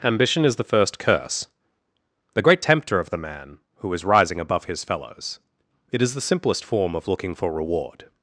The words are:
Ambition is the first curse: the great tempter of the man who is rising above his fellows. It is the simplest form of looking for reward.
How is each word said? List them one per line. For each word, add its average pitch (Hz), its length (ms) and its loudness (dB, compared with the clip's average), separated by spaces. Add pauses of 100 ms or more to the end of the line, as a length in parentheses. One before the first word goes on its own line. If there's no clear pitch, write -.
Ambition 123 420 2
is 123 100 2
the 120 80 -6
first 104 340 2
curse: - 500 0 (840)
the 113 80 0
great 175 220 4
tempter 143 400 2
of 82 80 -8
the 87 80 -4
man 73 400 -12 (220)
who 95 140 -4
is 85 120 -6
rising 92 340 4
above 85 240 -2
his - 220 -8
fellows. - 560 -8 (500)
It 120 100 -2
is 123 140 0
the 139 140 -8
simplest 175 340 0
form 92 320 -2
of 82 140 -6
looking 90 260 -4
for 90 160 -4
reward. 80 580 -6 (140)